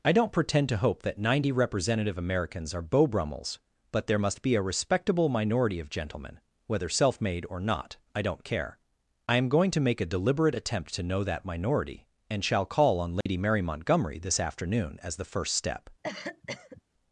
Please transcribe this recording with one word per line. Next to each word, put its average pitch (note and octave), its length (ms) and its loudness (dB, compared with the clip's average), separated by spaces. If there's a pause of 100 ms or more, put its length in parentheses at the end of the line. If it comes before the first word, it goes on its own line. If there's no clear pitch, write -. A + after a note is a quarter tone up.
I D#3 100 4
don't A3+ 180 4
pretend D3 380 2
to A#2 80 0
hope G2+ 260 2
that G2+ 160 -2
ninety C3+ 320 2
representative G#2+ 640 0
Americans F2 560 -2
are F2 80 -4
Beau C3 240 4
Brummels, D#2+ 540 -4 (320)
but A2 160 0
there G#2+ 100 2
must G2+ 240 0
be B2+ 140 2
a G2+ 60 2
respectable E3+ 680 0
minority G#2+ 500 2
of D2+ 120 -10
gentlemen D2+ 480 -8 (260)
whether F2+ 240 -2
self C3+ 320 2
made F2+ 300 -2
or F2+ 80 -6
not G2 380 -4 (180)
I G#2+ 80 -2
don't F#2 200 -2
care. - 360 -6 (500)
I A#2+ 60 2
am B2+ 120 2
going D#3+ 220 4
to D3+ 180 2
make A#2+ 140 0
a F2+ 60 0
deliberate B2 480 2
attempt G2+ 400 -6
to F#2+ 80 -4
know F#2 220 0
that F2 200 -4
minority, F2 640 -4 (240)
and G#2 120 -2
shall G2+ 220 0
call A#2+ 340 2
on E2+ 160 -2
Lady F2+ 220 0
Mary G#2 240 2
Montgomery E2+ 560 0
this F2 220 -4
afternoon F2+ 640 -2
as F2+ 140 -8
the F#2+ 140 -8
first E2+ 220 -2
step. - 380 -6 (1200)